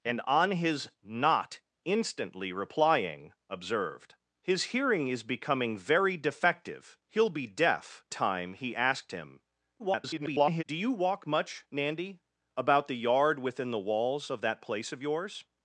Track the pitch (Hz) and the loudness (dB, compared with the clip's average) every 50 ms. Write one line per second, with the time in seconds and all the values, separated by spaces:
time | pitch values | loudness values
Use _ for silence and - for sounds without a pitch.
0 | _ 117 120 117 - 131 139 156 175 196 196 170 170 165 156 135 - - _ _ | _ -2 -2 -2 0 2 4 4 4 4 2 2 2 0 0 -2 -6 -10 _ _
1 | _ 101 110 117 135 156 156 110 90 - - - _ _ _ _ _ 160 196 226 | _ -8 -4 2 4 4 4 4 0 -4 -12 -20 _ _ _ _ _ 0 0 0
2 | 220 - - - 113 87 - 92 95 92 90 95 98 - - 151 151 160 160 131 | 0 -2 -4 -6 -8 -8 -6 -6 -6 -4 -4 -6 -6 -4 0 2 4 4 4 4
3 | 98 85 76 71 71 69 _ _ _ _ 98 90 87 90 113 107 92 78 67 - | 2 -2 -6 -10 -14 -20 _ _ _ _ -10 -10 -4 -2 0 0 0 -2 -4 -10
4 | - _ - _ _ _ _ _ _ - 190 180 - - - 247 277 269 220 170 | -18 _ -20 _ _ _ _ _ _ 0 0 0 0 -2 -2 0 2 2 2 2
5 | 143 127 127 117 110 113 127 113 - - 139 131 123 117 110 101 92 - 151 175 | 0 -2 -2 -4 -4 -6 -6 -6 0 0 0 2 2 -2 -2 -6 0 2 4 4
6 | 196 190 185 165 139 147 139 - - 175 165 - _ - 73 65 - - - _ | 4 2 0 0 -2 -4 -2 2 2 2 2 0 _ -12 -12 -12 -16 -20 -20 _
7 | _ _ - 214 226 220 156 139 127 107 95 - 165 165 98 71 - - - - | _ _ 2 2 2 2 2 -4 -6 -6 0 2 2 2 2 0 -4 -14 -20 -20
8 | _ _ - - 127 104 95 90 90 90 92 - 131 123 110 113 123 131 135 - | _ _ -2 0 2 2 2 0 -2 -6 -8 -8 -8 -6 -2 2 2 2 2 0
9 | - - - 87 76 71 67 69 _ _ _ _ _ _ _ _ 233 190 190 180 | -4 -10 -10 -10 -10 -12 -18 -20 _ _ _ _ _ _ _ _ -2 -2 -2 -2
10 | - - 165 156 147 143 139 143 143 147 165 165 160 - 151 165 202 254 262 196 | -2 -6 -6 -6 -4 -2 2 4 4 4 4 0 -4 -4 -4 -2 -2 -2 0 0
11 | 180 180 196 190 - 151 147 160 185 - - - - _ 135 143 143 147 156 160 | 0 0 0 -2 -2 0 0 0 0 -2 -10 -16 -14 _ -4 -2 -2 -2 -2 -4
12 | 180 196 190 170 _ _ _ _ _ _ _ 127 123 147 143 143 143 - 131 120 | -8 -10 -12 -18 _ _ _ _ _ _ _ -2 2 4 4 4 4 0 -6 -2
13 | 113 117 123 135 143 151 151 139 127 131 120 - 131 123 117 107 92 101 107 107 | 2 4 4 6 6 4 2 0 -2 -4 -4 -2 -4 -2 -2 -2 0 0 0 0
14 | 117 127 139 147 143 - 135 110 110 110 110 _ - - 113 104 113 - 151 120 | 0 0 -2 -4 -6 -6 -6 -2 0 -2 -2 _ -4 -4 -4 -4 -4 -8 -10 -6
15 | 131 147 151 160 185 208 - - - _ _ _ | -4 -2 -2 -2 -4 -8 -12 -14 -18 _ _ _